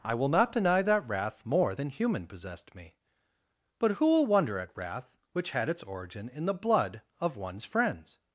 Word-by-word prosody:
I 115 +1 -1
will 135 +4 +1
not 230 +10 +5
deny 190 -6 +4
that 210 -2 +2
wrath 105 0 -4
more 175 +10 +2
than 140 +1 -5
human 140 - -2
possessed 95 -1 -13
me; 85 -3 -18 0.8
but 225 -2 +3
who 310 +9 +2
will 320 -2 +6
wonder 195 - +3
at 90 -1 -9
wrath 125 +8 -9 0.2
which 180 -1 -3
had - - -1
its 170 +1 -2
origin 95 +3 -10
in 150 +7 -7
the 195 - +1
blood 205 - +1 0.2
of 170 -5 -2
one's 95 +2 -8
friends? 80 -5 -1
135 Hz, 195 wpm, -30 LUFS, -, 0.8 s, will